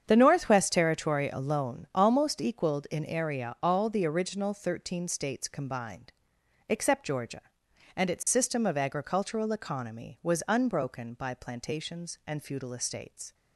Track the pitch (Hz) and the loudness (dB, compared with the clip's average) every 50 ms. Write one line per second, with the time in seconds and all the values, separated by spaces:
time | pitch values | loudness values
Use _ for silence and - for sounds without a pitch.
0 | _ - 220 226 254 285 349 349 - - 220 196 185 - - 180 165 165 160 - | _ 6 8 8 10 8 8 6 6 6 6 6 6 4 2 4 4 4 2 0
1 | - 165 151 143 143 127 - 127 135 139 156 147 135 120 117 160 170 _ - 185 | 0 0 0 0 0 -2 -2 -4 -2 0 0 0 0 -4 -6 -10 -14 _ 2 4
2 | 196 226 240 277 302 285 - - - 240 220 - - 156 143 143 143 - - 151 | 4 6 6 4 2 0 -2 -2 -4 -4 -2 0 0 0 0 -2 -4 -6 -6 -6
3 | 156 147 165 165 165 156 143 131 120 117 120 _ - 170 180 190 214 226 214 214 | -4 -4 -4 -2 -2 -2 -2 -4 -4 -6 -6 _ 2 2 2 2 2 0 0 0
4 | 175 151 147 175 185 - - 196 196 202 202 - - 180 175 - _ - 185 175 | 0 2 2 0 -2 -2 -4 -4 -4 -4 -4 -2 -4 -4 -4 -4 _ -6 -6 -4
5 | 175 175 - - - 139 123 - - - - - 143 127 131 127 120 110 92 - | -4 -4 -6 -4 -4 -6 -6 -6 -8 -10 -6 -8 -6 -4 -4 -6 -6 -8 -12 -16
6 | - - _ _ _ _ _ _ _ _ _ _ _ - 220 - - - 277 277 | -18 -20 _ _ _ _ _ _ _ _ _ _ _ -2 -2 0 2 2 2 2
7 | - - 139 127 117 - - - _ _ _ _ _ _ _ _ - - - - | 0 -4 -4 -4 -4 -6 -12 -18 _ _ _ _ _ _ _ _ -20 -12 -2 -2
8 | 190 180 - - - - - 247 254 - - 240 226 196 147 143 139 139 - 147 | 0 0 0 -2 -2 2 2 2 2 2 0 0 0 2 2 0 -2 -2 -2 -6
9 | 135 - - 190 202 - - 220 220 214 220 208 - - 151 131 120 113 110 117 | -4 0 -2 -2 -2 -2 -4 -4 -2 -2 -4 -4 -4 -6 -6 -6 -6 -8 -10 -12
10 | - 107 113 _ - 170 170 160 - - 214 240 254 247 208 156 131 127 - - | -14 -14 -16 _ 0 0 0 0 2 2 2 2 2 2 2 0 -2 -2 -6 -10
11 | 117 117 117 _ 135 127 127 _ - - 120 120 - - 156 156 - - 170 170 | -10 -10 -8 _ -6 -8 -6 _ -10 -10 -10 -8 -6 -4 -6 -4 -6 -8 -10 -10
12 | 170 170 - _ _ - 151 147 - - 143 135 127 123 123 117 - - - 110 | -10 -12 -12 _ _ -8 -8 -8 -6 -6 -6 -6 -6 -8 -8 -6 -6 -6 -6 -8
13 | - - _ - - - _ _ _ _ _ | -12 -14 _ -18 -18 -18 _ _ _ _ _